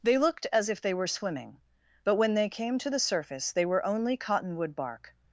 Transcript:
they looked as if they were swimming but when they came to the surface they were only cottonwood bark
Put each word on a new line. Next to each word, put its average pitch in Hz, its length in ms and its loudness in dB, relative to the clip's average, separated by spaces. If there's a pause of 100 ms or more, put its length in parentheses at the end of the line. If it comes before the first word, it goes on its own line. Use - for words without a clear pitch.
they 240 140 6
looked 302 340 2
as 214 160 2
if 214 140 -4
they 190 140 0
were 185 100 0
swimming 151 560 -6 (440)
but 202 100 4
when 214 200 4
they 214 140 4
came 233 300 -4
to 277 120 -4
the 269 100 0
surface 147 500 -4
they 175 140 2
were 180 200 2
only 226 320 0
cottonwood 170 600 -2
bark 123 360 -8 (200)